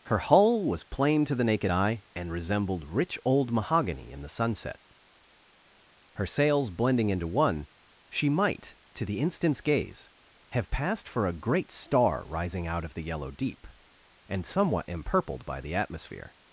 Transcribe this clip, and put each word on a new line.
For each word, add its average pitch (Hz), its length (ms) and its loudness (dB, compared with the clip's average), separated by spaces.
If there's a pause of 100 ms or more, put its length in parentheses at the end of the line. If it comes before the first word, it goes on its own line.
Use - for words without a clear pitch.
Her 107 140 2
hull 208 460 6
was 101 180 0
plain 151 420 2
to 143 100 0
the 120 80 2
naked 110 280 2
eye 101 360 2 (100)
and 87 160 -6
resembled 87 640 -2
rich 135 320 -2
old 131 280 2
mahogany 117 580 0
in 71 120 -12
the 73 60 -10
sunset. - 500 -2 (1300)
Her 98 140 -4
sails 143 440 2
blending 117 380 2
into 90 180 0
one, 87 400 0 (420)
she - 200 0
might, 165 460 -2 (200)
to 110 100 -4
the 101 140 -2
instant's 160 420 0
gaze, 107 480 -2 (420)
have 117 200 -2
passed 170 360 -2
for 107 200 0
a 87 60 0
great 113 380 -2
star 110 560 2
rising 85 400 -4
out 82 180 -2
of 82 100 -10
the 85 80 -6
yellow 76 280 -6
deep - 360 -6 (640)
and 95 160 -4
somewhat 160 440 0
empurpled 82 560 -2
by 67 160 -8
the 76 140 -6
atmosphere. - 600 -6 (180)